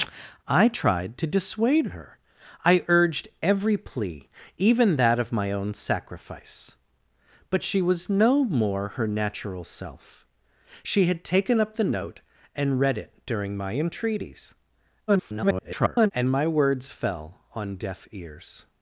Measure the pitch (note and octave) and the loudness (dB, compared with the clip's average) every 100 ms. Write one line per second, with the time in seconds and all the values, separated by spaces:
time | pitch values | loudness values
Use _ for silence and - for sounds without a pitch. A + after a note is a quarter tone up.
0 | - - - - - C3+ A3+ - B2+ F2+ | -8 -10 -20 -20 0 4 4 4 0 2
1 | F#2 A#2+ D3+ F#3 - - A#3 D#4 B3 F2+ | -2 -6 -2 0 -2 0 2 2 0 -8
2 | D#2 - _ _ - - E3+ F3+ F3 F3 | -14 -20 _ _ -20 -2 4 4 4 4
3 | E3+ D3+ - _ E3+ G3 G#3 G3+ - - | 4 0 -10 _ 0 0 0 -2 -2 -4
4 | G2 D2+ - - - - G#3 A#3+ A3+ C#3+ | -4 -6 -16 -20 -20 0 2 4 4 4
5 | A#2+ A#2+ A#2 A2+ G2+ G2+ G2+ G#2 - G2 | 4 2 0 0 0 -2 -4 -4 -2 -4
6 | - F2 - - - - - - _ _ | -4 -16 -14 -16 -14 -16 -16 -20 _ _
7 | _ _ _ _ _ F#3 - G3 F3+ F3+ | _ _ _ _ _ -2 0 2 2 0
8 | - G3 A3+ C#4+ B3+ C#3 G#2 G2 G2+ - | 0 4 4 4 2 2 2 0 -4 -2
9 | A2 G#2+ G#2 - G#2 F#2 E2+ - F2+ C2 | -2 0 -2 -4 -8 -8 -8 -8 -10 -12
10 | - - _ _ _ _ _ - - G3+ | -20 -20 _ _ _ _ _ -16 -2 2
11 | F3 E3+ - F#3+ G3 A3+ G#3+ - G3 G2+ | 2 0 0 0 2 0 0 0 -2 -2
12 | E2+ - _ _ _ - C#3+ C3 C#3 A2+ | -6 -12 _ _ _ -4 -2 2 0 0
13 | - _ - A2 G2+ G2+ G2 A#2 E3 - | -8 _ -6 -4 -2 -4 -4 -2 -4 -4
14 | A3+ G#3+ D#2+ - - _ _ _ _ _ | -4 -4 -8 -12 -18 _ _ _ _ _
15 | - G3+ - G#3 G3 F3+ - - F#2 A#3+ | 0 0 2 -2 0 -2 -6 -2 0 4
16 | G#3+ B2+ B2+ C3+ D#3+ D#3 C#3 C3+ C3 - | 2 2 0 0 0 2 2 0 -6 -4
17 | G#2+ E2 D#2 F#2 _ A2+ G2+ F#2+ G2 F2+ | -4 -4 -10 -18 _ -8 -6 -6 -8 -8
18 | - G2+ E2+ D2+ - - _ _ | -12 -12 -12 -14 -18 -20 _ _